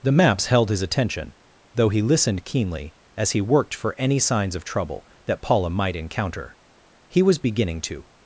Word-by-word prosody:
The 135 - +2
maps 140 - +5
held 115 -3 +4
his 100 -3 0
attention, 95 - -2 0.4
though 115 -2 +4
he 105 +1 +1
listened 110 - +2
keenly 80 - -4 0.2
as - - +1
he 105 - 0
worked 135 +8 +2
for - - -4
any 135 +2 +2
signs 105 -8 +1
of 90 - -8
trouble - - -6 0.2
that - - -3
Paula 90 - +2
might 95 0 -2
encounter. 80 -1 -7 0.5
He 180 - +3
was 190 -2 +5
beginning 100 - -2
to - - -7
105 Hz, 180 wpm, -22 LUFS, 90-130 Hz, 0.5 s, maps